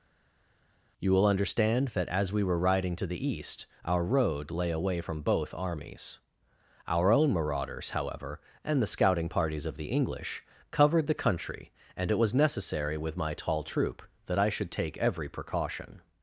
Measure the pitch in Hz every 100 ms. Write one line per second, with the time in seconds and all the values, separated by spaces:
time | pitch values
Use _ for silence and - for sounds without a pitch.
0 | _ _ _ _ _ _ _ _ _ _
1 | 95 95 104 98 101 - 110 120 139 -
2 | 90 92 98 104 95 87 90 95 90 87
3 | 87 87 139 76 - - - _ - 90
4 | 87 135 104 71 73 85 87 80 95 87
5 | 85 78 76 98 78 - 92 82 60 -
6 | - - _ _ _ _ _ _ - 85
7 | 92 123 151 90 76 69 67 65 - 78
8 | 69 - 69 73 _ - - 147 104 -
9 | 104 85 82 101 80 78 76 73 71 143
10 | 113 71 - - _ - _ - 147 165
11 | 151 156 120 90 - - - _ - -
12 | 90 104 113 127 147 - - 78 73 78
13 | 80 82 78 78 - 78 73 - 87 -
14 | - _ - 90 104 - 92 - 82 -
15 | 117 85 73 - - 87 78 - 58 87
16 | _ _